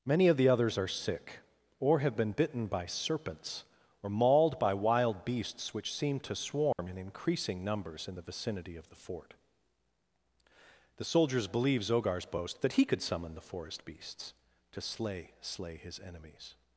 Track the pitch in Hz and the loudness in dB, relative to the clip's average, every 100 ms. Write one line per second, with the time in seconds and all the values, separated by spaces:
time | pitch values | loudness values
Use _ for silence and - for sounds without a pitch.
0 | 131 156 185 143 131 120 117 104 95 - | 2 6 6 8 8 6 4 2 -2 -2
1 | - 85 - - _ _ _ _ 135 156 | -2 -4 -6 -18 _ _ _ _ 2 4
2 | 143 110 107 101 160 127 107 92 90 - | 2 0 0 2 0 0 -2 -4 -4 -6
3 | - 160 - 80 - - - _ _ _ | -4 -4 -4 -10 -12 -12 -14 _ _ _
4 | 101 104 123 143 160 135 107 98 107 117 | -4 2 6 6 6 4 0 2 4 4
5 | 120 95 120 123 - - - 107 - - | 2 0 -4 -2 -4 -8 -8 -8 -8 -4
6 | 147 135 - 101 - 143 151 - 87 92 | -2 -2 -4 -8 -4 0 0 0 -4 -8
7 | 95 - - 170 - 92 98 107 85 78 | -10 -4 -2 0 -2 -2 -2 -2 -4 -10
8 | - 92 85 - 117 98 87 82 80 - | -10 -10 -10 -6 -4 -4 -8 -12 -16 -20
9 | - 87 - - _ _ _ _ _ _ | -10 -10 -10 -20 _ _ _ _ _ _
10 | _ _ _ _ _ _ - - _ - | _ _ _ _ _ _ -20 -20 _ -10
11 | 143 165 151 131 98 117 135 131 101 117 | 2 4 4 2 0 0 2 2 2 2
12 | 104 90 - 87 87 - 135 - 269 95 | 2 -2 -4 -6 -6 -2 0 4 4 2
13 | - 82 82 80 - 90 80 - - 78 | 0 -4 -4 -12 -10 -10 -10 -12 -14 -14
14 | - - - _ _ _ _ - - - | -16 -14 -16 _ _ _ _ -10 -10 -4
15 | 110 95 80 _ - - 87 82 90 - | -4 -4 -10 _ -12 -8 -8 -10 -12 -12
16 | 95 85 78 76 - - _ | -12 -14 -16 -18 -20 -20 _